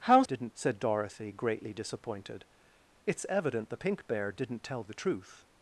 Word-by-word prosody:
"How 255 +2 +12
didn't!" 125 - -4
said 100 - +1
Dorothy, 105 0 0
greatly 110 0 -1
disappointed. 110 -2 -7 0.6
"It's - - +1
evident 135 - +1
the 120 - -6
Pink 190 +9 -1
Bear 100 -1 0
didn't 125 -2 -5
tell 130 -5 -4
the 105 +1 -12
truth." - - -3
115 Hz, 160 wpm, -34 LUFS, 105-130 Hz, 0.6 s, How